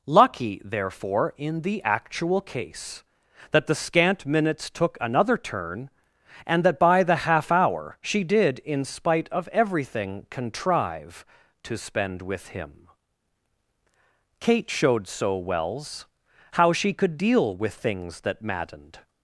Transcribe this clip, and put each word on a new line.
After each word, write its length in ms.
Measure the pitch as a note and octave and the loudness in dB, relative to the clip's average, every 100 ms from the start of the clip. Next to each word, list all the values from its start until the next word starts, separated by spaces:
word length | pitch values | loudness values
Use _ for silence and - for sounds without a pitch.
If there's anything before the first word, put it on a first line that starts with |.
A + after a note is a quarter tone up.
Lucky 560 | - E3 B3+ - A#2 F#2+ | 6 6 6 4 -4 -4
therefore 680 | G2 G#2+ F#2+ - G2+ G2+ D3+ - | -6 -2 -2 -4 -2 0 0 -4
in 240 | D3 E3 | -6 -4
the 220 | E3 G#3+ | -4 -4
actual 580 | G#2+ A2 - - E3+ F#3+ | 0 0 -2 -6 -2 -2
case 600 | - C3 E2 - - - _ _ _ _ - | -2 -8 -8 -12 -14 -16 _ _ _ _ 2
that 160 | D#3 - | 2 2
the 80 | |
scant 500 | D#3 - E3+ F3 G3 | -4 2 2 2 0
minutes 440 | C#3 D#3 D#3 D3+ - | 0 0 2 -2 -10
took 280 | - E3+ - | -2 -2 -2
another 380 | A#2+ C3 G#3 A#3 | 0 2 2 0
turn 520 | - G2+ E2+ F#2 C3+ _ _ _ _ - | -2 -8 -6 -10 -12 _ _ _ _ -16
and 180 | - E3+ | -2 2
that 160 | F3 E3+ | 2 4
by 240 | E3+ F3+ | 6 6
the 140 | F3+ E3 | 4 2
half 340 | D#3+ D#3+ - | 4 2 4
hour 460 | F3 E3+ E2 D2+ - | 2 2 0 -8 -12
she 220 | - G#3 | -4 -2
did 360 | E3 G#3+ F3 B2+ | 2 2 2 0
in 260 | - C#3+ | -4 -4
spite 440 | C3 - E3+ E3 D#3+ | -4 -4 0 0 0
of 180 | E3 E3+ | -6 -2
everything 760 | F#3+ A3 F3 C3 A2+ F#2+ G2+ - | 0 2 0 -2 -6 -6 -8 -12
contrive 960 | - A#2+ - F#3 E3+ G2 D#2+ D#2 - - _ _ _ | -8 -8 -4 0 0 0 -6 -14 -20 -20 _ _ _
to 140 | - A2+ | -10 -10
spend 440 | - A2 F#2+ F#2 | -6 -4 -4 -6
with 280 | F#2 F#2+ - | -8 -8 -8
him 380 | F#2+ D2 C#2 - _ _ _ _ _ _ _ _ _ _ _ _ _ _ _ | -12 -12 -16 -20 _ _ _ _ _ _ _ _ _ _ _ _ _ _ _
Kate 300 | - A#3 - | 2 2 0
showed 360 | - D3+ A#2 G2 | 2 2 2 -2
so 320 | - G#2 F#2+ | -4 -2 -2
wells 680 | F2+ F2 D#2+ B2 D3 - - _ _ _ _ | -2 -2 -2 -6 -12 -16 -18 _ _ _ _
how 180 | - E3+ | 4 4
she 220 | E3+ G#3 | 4 -2
could 240 | - F#3+ D3 | 0 -2 0
deal 380 | G#3 B3 B2 F2+ | 2 2 2 -2
with 180 | G#2 | -6
things 480 | - A#2+ F#2+ F2 - | -2 -4 -4 -8 -6
that 200 | G#2 - | -6 -6
maddened. 580 | G#2+ F#2 E2+ D2+ D2 - _ _ | -6 -6 -6 -12 -20 -20 _ _